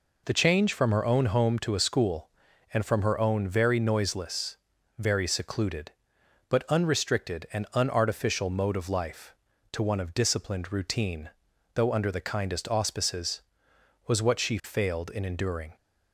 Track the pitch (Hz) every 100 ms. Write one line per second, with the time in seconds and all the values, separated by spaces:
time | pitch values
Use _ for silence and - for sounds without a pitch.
0 | _ _ - - 165 180 208 - 123 107
1 | 107 127 127 117 117 117 - 98 - 139
2 | 107 80 - _ _ _ _ 110 101 110
3 | 104 107 110 110 95 107 117 120 113 107
4 | 98 95 85 - - - _ _ _ -
5 | 104 101 90 - - - 104 82 78 _
6 | _ _ _ _ _ 127 - 156 170 143
7 | - 120 - 82 - 107 104 123 131 120
8 | 110 - 117 - 92 92 98 98 87 95
9 | 80 - - _ _ _ _ - 104 104
10 | 87 101 113 110 - 95 87 101 92 -
11 | 101 82 78 _ _ _ _ - 117 113
12 | 101 90 - 107 98 87 - 110 101 -
13 | - 90 85 - _ _ _ _ _ _
14 | - 110 110 123 - 104 - - 98 85
15 | 85 110 95 90 95 85 78 - _ _
16 | _